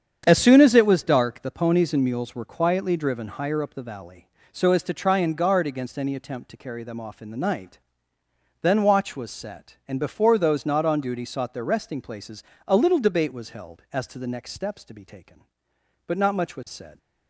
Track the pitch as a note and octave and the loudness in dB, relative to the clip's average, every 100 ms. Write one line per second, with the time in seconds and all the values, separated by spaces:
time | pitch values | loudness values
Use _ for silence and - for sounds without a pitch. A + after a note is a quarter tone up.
0 | _ _ - E3 A#3+ C4+ C#4+ A#3 G#3+ F#3 | _ _ 4 6 8 10 10 8 6 2
1 | - C#3 A#2+ - C3 - E3+ F3 E3+ D3 | 4 2 2 -4 -12 -2 0 2 2 0
2 | B2+ A#2+ A#2+ B2 A2+ - E3+ F#3 F#3+ E3+ | 0 -2 -6 -10 -14 -2 0 0 -2 -2
3 | D3 A#2+ A2 - C#3+ D3+ C#3+ - A#2+ G2+ | -2 -4 -8 -8 -6 -4 -6 -10 -12 -14
4 | F2 F2+ _ _ _ - F3+ F3+ - E3+ | -16 -20 _ _ _ 0 2 2 -2 -4
5 | F#3+ F#3+ E3 D#3 F3 F#3+ D3+ C3 B2+ - | 0 0 0 0 0 0 0 -6 -8 -6
6 | C#3 C3+ - B2+ - - C3+ A#2 A#2 A#2 | -6 -6 -8 -12 -12 -16 -12 -12 -10 -10
7 | A2 - G#2+ A2+ F#3 C#3 F#2 _ _ _ | -12 -14 -12 -4 -4 -4 -10 _ _ _
8 | _ _ _ _ _ _ E3 G#3+ G#3 G3 | _ _ _ _ _ _ 2 4 4 2
9 | - C#3 A2+ - A2 F2 _ _ - C3 | 0 -12 -12 -12 -14 -16 _ _ -8 -6
10 | C#3+ - A3 A3+ E3 D3 D3+ D3 D#3+ D3+ | -6 2 4 4 2 0 0 0 0 0
11 | C3 B2 A#2+ C#3 B2 B2+ A#2+ G#3+ - C#3 | -2 -6 -6 -6 -6 -6 -4 -4 -4 -12
12 | - G#2+ - G#2+ _ _ - G3+ E4+ F4 | -10 -14 -14 -18 _ _ 0 2 4 2
13 | G#3 F3 D#3 C3 A2 A2 F2 E2 _ C#3 | 2 0 -2 -6 -14 -14 -16 -20 _ -8
14 | A#2+ B2 B2 B2 - - G3 - - G#2+ | -8 -10 -8 -8 -12 -8 -8 -10 -20 -20
15 | F#2+ G2 _ D2+ _ _ _ _ _ _ | -20 -20 _ _ _ _ _ _ _ _
16 | - F3+ G3 G3 E3+ - B2 - D#2+ D#2 | -8 -2 0 0 -6 -8 -14 -16 -18 -20
17 | _ _ | _ _